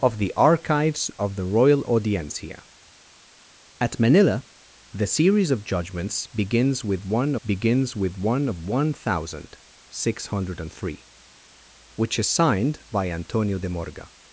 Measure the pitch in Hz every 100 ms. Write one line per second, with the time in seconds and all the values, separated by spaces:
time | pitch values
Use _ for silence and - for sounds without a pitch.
0 | 127 110 98 - 135 165 - 147 156 156
1 | - - 101 98 92 107 135 143 - 117
2 | 107 98 78 - 82 - - - - -
3 | - - - - - - - - 120 -
4 | 120 175 175 104 - - - - - 101
5 | 104 - 175 208 175 123 104 90 87 90
6 | 95 - - 107 101 117 131 127 104 95
7 | 95 110 143 131 104 95 113 127 131 104
8 | 95 92 104 127 139 87 85 123 151 147
9 | - 87 78 76 76 - - - - -
10 | 120 110 - 101 92 85 80 - 92 76
11 | - - - - - - - - - -
12 | 113 - - - 165 98 127 151 - 104
13 | 92 85 85 113 104 95 87 87 90 87
14 | 85 - -